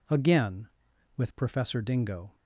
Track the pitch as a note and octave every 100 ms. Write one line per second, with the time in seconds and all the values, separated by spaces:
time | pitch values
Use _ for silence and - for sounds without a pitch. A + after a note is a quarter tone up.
0 | _ D3+ C#3+ E3+ G#2+ F#2 A2 _ _ _
1 | _ - A#2+ - B2 C3+ B2 B2 A2 B2+
2 | G#2+ F2+ G2 _